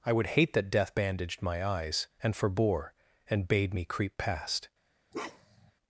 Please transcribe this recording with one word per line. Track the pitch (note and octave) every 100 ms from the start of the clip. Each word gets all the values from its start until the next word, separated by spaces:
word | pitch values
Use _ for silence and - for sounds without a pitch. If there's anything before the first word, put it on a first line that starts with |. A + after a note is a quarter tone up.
I | B2+
would | A#2 G#2+
hate | - D#3+
that | A2 G2
death | G#2 F#2+
bandaged | - G2 F#2 F2 -
my | F2+ F2
eyes, | G2 F#2 D#2+ - - _
and | A#2
forbore, | - G#2+ F#2 A2 E2 D2+ _ _ _ -
And | G#2+ F2+
bade | G#2 G2
me | F#2
creep | E2+ - G2 -
past. | - E2 - - - _ _ _ _ - - - _ _ - _